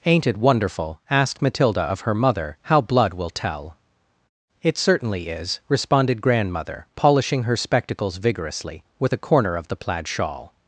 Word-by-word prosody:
"Ain't 170 -3 +4
it 120 -4 +1
wonderful," 100 - +1
asked 140 0 +2
Matilda 110 -7 +2
of 95 0 -3
her 110 - -1
mother, 105 - 0
"how 155 -2 +5
blood 125 -7 +2
will 90 -1 -6
tell?" 75 0 -7 0.9
"It 160 -1 +1
certainly 115 - +1
is," 85 +2 -5
responded 135 -4 +2
Grandmother, 100 -10 -1
polishing 140 -2 +3
her 120 +1 0
spectacles 105 -5 -1
vigorously 115 +5 -4 0.2
with - - 0
a - - 0
corner 85 - +2
of 85 - -7
the - - -6
plaid - - -6
shawl. - - -5
115 Hz, 155 wpm, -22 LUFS, 90-135 Hz, 0.9 s, how